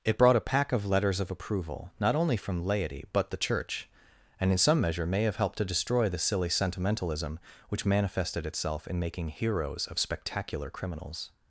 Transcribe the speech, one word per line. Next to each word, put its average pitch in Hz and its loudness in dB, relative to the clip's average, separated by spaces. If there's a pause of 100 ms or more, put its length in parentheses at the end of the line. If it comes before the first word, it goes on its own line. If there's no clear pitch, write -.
It 110 2
brought 123 8
a 113 4
pack 139 0
of 104 0
letters 98 4
of 92 -2
approval, 87 -4
not 110 4
only 156 2
from 87 -2
laity, 90 -2
but 98 2
the - -4
church, - -4 (500)
and 95 4
in 92 4
some 156 4
measure 82 0
may 95 0
have 107 0
helped 98 -2
to 104 0
destroy 107 0
the 87 -2
silly 90 0
sentimentalism 87 -2 (300)
which - -4
manifested 98 0
itself 78 -4
in 90 -2
making 85 -4
heroes 78 -2
of - -6
spectacular 78 -4
criminals. 80 -8 (180)